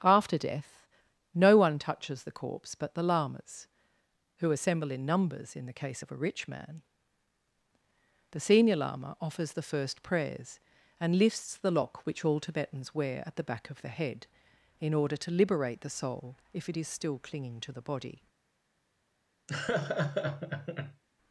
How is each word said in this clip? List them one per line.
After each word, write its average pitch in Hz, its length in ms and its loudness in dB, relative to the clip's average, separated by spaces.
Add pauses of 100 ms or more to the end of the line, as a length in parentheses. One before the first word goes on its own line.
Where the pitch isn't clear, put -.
After 190 360 6
death - 480 -6 (460)
no 196 240 10
one 165 200 6
touches 143 460 -6
the - 80 -10
corpse - 440 -10
but - 200 -8
the 170 80 -2
lamas, 156 640 -2 (720)
who 170 120 0
assemble 156 400 0
in 131 160 -4
numbers 170 500 0
in 131 120 -8
the 127 120 -14
case 135 240 -6
of - 120 -12
a 131 120 -4
rich - 220 -6
man. 151 360 -12 (1500)
The 151 100 -6
senior 214 360 8
lama 135 440 -4
offers 160 320 -4
the 156 100 -6
first 139 380 -4
prayers, - 580 -4 (420)
and 170 180 2
lifts - 380 2
the 196 140 0
lock 147 360 0
which 151 180 -4
all 151 160 2
Tibetans 147 540 -6
wear 135 320 -4
at - 100 -10
the 160 60 -4
back 120 280 -8
of - 120 -14
the 139 60 -10
head, 123 380 -6 (540)
in 156 140 0
order 147 220 2
to - 140 -8
liberate 170 500 2
the 147 80 -10
soul 127 480 -8 (160)
if 180 160 -8
it 160 80 -6
is 160 120 -6
still 143 300 -6
clinging 123 420 -10
to 135 120 -12
the 123 80 -12
body. 131 420 -8 (3000)